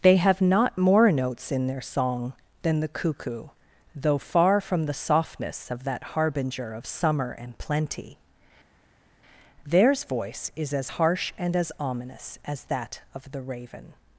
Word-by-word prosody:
They 185 0 +9
have 190 +1 +4
not 195 +6 +4
more 200 +5 +7
notes 130 -5 -2
in 130 -1 0
their 130 0 -4
song 125 -1 -2 0.3
than 160 -2 +2
the 155 - -1
cuckoo; 140 -7 -4 0.5
though, 145 0 +2
far 180 +7 +4
from 180 -5 -1
the 145 - -2
softness 160 +3 -1
of 125 +1 -6
that 135 -2 -4
harbinger 135 -7 -2
of 115 +3 -10
summer 150 -6 0
and 120 0 -12
plenty, 150 0 -4 1.5
theirs 230 - +5
voice - - -4
is 150 -3 -5
as 135 -2 -2
harsh 170 +2 +1
and 175 -1 -1
as 170 -2 0
ominous 130 -2 -6
as 145 -2 -6
that 120 -2 -5
of 135 0 -12
the 135 - -7
raven. 125 -2 -11
145 Hz, 150 wpm, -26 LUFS, 130-175 Hz, 1.5 s, They